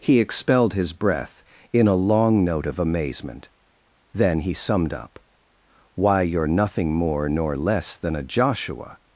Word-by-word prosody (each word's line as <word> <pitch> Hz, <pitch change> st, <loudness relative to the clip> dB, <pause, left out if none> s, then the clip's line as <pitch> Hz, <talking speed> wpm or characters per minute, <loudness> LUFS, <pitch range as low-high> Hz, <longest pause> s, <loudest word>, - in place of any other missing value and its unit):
He 135 Hz, -5 st, +5 dB
expelled 115 Hz, 0 st, +2 dB
his 90 Hz, -4 st, -2 dB
breath 85 Hz, -, -3 dB, 0.3 s
in 120 Hz, -2 st, +5 dB
a 95 Hz, -2 st, +3 dB
long 110 Hz, +1 st, +4 dB
note 80 Hz, -4 st, -1 dB
of -, -, -5 dB
amazement. 80 Hz, -6 st, -4 dB, 0.6 s
Then 80 Hz, -, +1 dB
he 95 Hz, -2 st, -3 dB
summed 85 Hz, -, -1 dB
up. -, -, -14 dB, 0.7 s
'Why 95 Hz, 0 st, +3 dB
you're 85 Hz, -2 st, -1 dB
nothing 90 Hz, -2 st, 0 dB
more 75 Hz, -3 st, -1 dB
nor 75 Hz, -1 st, -1 dB
less 90 Hz, +6 st, -2 dB
than 85 Hz, -2 st, -4 dB
a 75 Hz, -, -6 dB
Joshua!' 65 Hz, -, -2 dB
90 Hz, 150 wpm, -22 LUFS, 80-105 Hz, 0.7 s, He